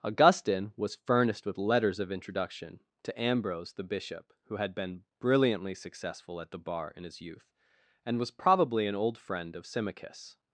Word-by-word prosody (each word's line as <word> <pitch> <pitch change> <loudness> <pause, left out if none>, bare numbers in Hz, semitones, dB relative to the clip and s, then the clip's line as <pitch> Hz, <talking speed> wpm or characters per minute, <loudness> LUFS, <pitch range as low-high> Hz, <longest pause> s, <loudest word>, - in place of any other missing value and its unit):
Augustine 100 +3 +5
was 105 -2 -4
furnished 120 -4 +3
with 100 -2 -5
letters 110 +1 +3
of 100 -1 -4
introduction 95 -2 -6 0.2
to - - -7
Ambrose, 115 -8 -1
the - - -8
Bishop, 90 - -7
who 110 - -7
had 100 -2 -3
been 90 -1 -7 0.2
brilliantly 120 -8 +3
successful 85 -1 -10
at 85 - -13
the 95 - -11
Bar 85 -1 -6
in 90 - -15
his 85 -1 -13
youth, 85 -1 -15 0.5
and 120 0 -1
was 120 0 -2
probably 125 - +4
an 100 - -2
old 115 +3 0
friend 85 -5 -7
of - - -12
Symmachus. - - -7
100 Hz, 170 wpm, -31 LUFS, 90-120 Hz, 0.5 s, Augustine